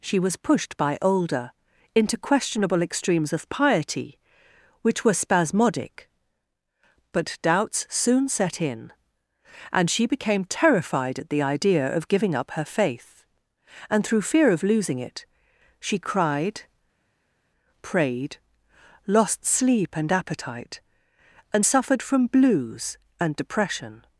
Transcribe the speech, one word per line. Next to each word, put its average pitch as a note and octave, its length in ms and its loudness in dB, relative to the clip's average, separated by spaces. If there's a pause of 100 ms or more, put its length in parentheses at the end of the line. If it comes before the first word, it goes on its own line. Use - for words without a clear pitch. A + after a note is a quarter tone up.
She - 180 -2
was F3+ 160 0
pushed - 400 0
by D3 260 0
older E3 500 0 (420)
into A3+ 240 2
questionable G3 640 0
extremes E3+ 500 0
of D#3+ 180 -6
piety, E3+ 720 -2 (600)
which - 240 0
were A3 80 6
spasmodic. F3 960 0 (1000)
But - 300 -4
doubts F3 480 0
soon C4 380 2
set G3 320 -2
in, A#2+ 320 -4 (800)
and F3+ 180 2
she A#3 180 0
became G#3 380 -2
terrified D3+ 760 0
at - 100 -12
the D3 120 0
idea C#3+ 540 2
of D#3+ 120 -4
giving G3 260 0
up B2+ 180 -4
her D3+ 140 -6
faith; - 600 -4 (680)
and G#3+ 120 2
through G#3+ 200 0
fear D#4 260 4
of E3+ 140 2
losing G3 340 0
it, - 280 -12 (540)
she - 200 -4
cried, E3 600 -2 (1200)
prayed, C3+ 560 -2 (680)
lost G3+ 380 2
sleep A#3+ 540 0
and D#3 120 -4
appetite, D3+ 680 -6 (720)
and G#3 140 2
suffered B3+ 400 2
from B3+ 240 2
blues E3 720 2 (200)
and D#3 160 0
depression. A#2 680 -6 (160)